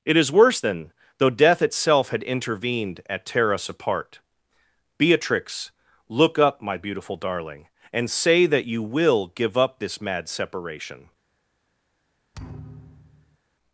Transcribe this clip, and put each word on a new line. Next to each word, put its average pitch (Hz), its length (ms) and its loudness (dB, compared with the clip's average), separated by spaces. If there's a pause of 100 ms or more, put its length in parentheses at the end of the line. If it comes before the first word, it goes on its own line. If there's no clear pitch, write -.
It 156 120 2
is 143 140 2
worse 220 300 6
than 87 340 -4 (260)
though 135 100 4
death 151 320 4
itself 147 480 2
had 110 140 -6
intervened 113 840 -6
at 98 160 -8
tear 113 280 0
us - 160 -6
apart. - 520 -8 (760)
Beatrix, 151 760 0 (380)
look 151 300 2
up, 143 240 2
my 98 140 -6
beautiful 95 400 -8
darling, 82 500 -8 (260)
and 117 160 -4
say 175 380 2
that 143 180 0
you 117 180 -4
will 117 440 0
give 107 300 -4
up 127 220 0
this 98 220 -8
mad 92 280 -6
separation. 82 800 -10 (2750)